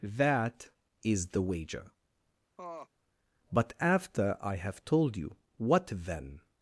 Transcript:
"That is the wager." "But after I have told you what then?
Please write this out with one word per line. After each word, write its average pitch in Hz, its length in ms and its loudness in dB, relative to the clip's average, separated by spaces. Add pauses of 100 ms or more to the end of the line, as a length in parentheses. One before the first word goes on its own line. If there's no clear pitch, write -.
"That 120 680 0 (320)
is 101 240 2
the 98 160 0
wager." 87 480 -4 (1600)
"But - 300 2
after 170 580 2
I 98 180 -4
have 90 280 -6
told 151 320 2
you 76 180 -6 (220)
what 160 320 2
then? 82 540 -8 (180)